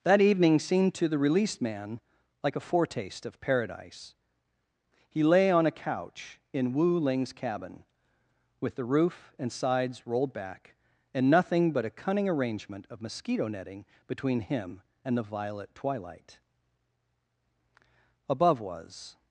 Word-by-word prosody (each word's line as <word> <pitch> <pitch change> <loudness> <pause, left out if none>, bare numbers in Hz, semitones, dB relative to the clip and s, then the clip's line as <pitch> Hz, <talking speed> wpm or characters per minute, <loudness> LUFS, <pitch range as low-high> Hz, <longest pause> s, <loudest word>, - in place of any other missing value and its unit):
That 200 +3 +7
evening 180 -6 +7
seemed 185 +4 +2
to 170 - +1
the 155 -2 -1
released 185 +8 +2
man 110 0 -5 0.4
like - - 0
a - - -6
foretaste 135 - -2
of - - -11
paradise. - - -3 0.9
He 155 - -3
lay 180 +5 +7
on 165 -2 +5
a - - +2
couch - - -8
in 125 -3 -1
Wu 175 +5 +3
Ling's 130 -5 0
cabin, - - -8 0.8
with - - -4
the 130 - -5
roof 155 +7 +1
and 125 -5 -5
sides 130 -1 -2
rolled 125 +3 -1
back 95 -2 -11 0.4
and 130 0 +3
nothing 170 0 +5
but 130 -6 -1
a - - -4
cunning 195 - -2
arrangement 110 - -3
of - - -16
mosquito 115 - -4
netting 100 -1 -10 0.2
between 130 -1 -2
him 105 -7 -6 0.2
and 125 -2 0
the 120 - -2
violet 105 -1 -8
twilight. 130 - -8 1.9
Above 170 -5 +4
was 85 -5 -12
130 Hz, 140 wpm, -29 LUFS, 110-170 Hz, 1.9 s, That